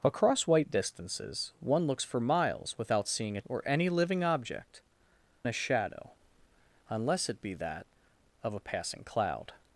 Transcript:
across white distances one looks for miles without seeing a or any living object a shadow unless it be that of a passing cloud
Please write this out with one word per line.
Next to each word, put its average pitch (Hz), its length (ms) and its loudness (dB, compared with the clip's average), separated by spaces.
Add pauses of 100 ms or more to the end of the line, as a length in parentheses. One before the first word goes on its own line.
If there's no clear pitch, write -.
across - 440 4
white 160 240 4
distances - 880 -4
one 147 260 2
looks 135 180 0
for - 160 -2
miles 131 560 0
without 110 320 0
seeing 107 300 -2
a 98 100 -6
or - 220 -4
any 165 240 2
living 175 340 2
object - 560 -2 (680)
a 117 60 2
shadow - 600 -2 (760)
unless 117 400 0
it 101 140 -8
be 101 100 -4
that 80 320 -6 (580)
of 107 120 -2
a 98 60 -6
passing - 440 -6
cloud 85 480 -2 (220)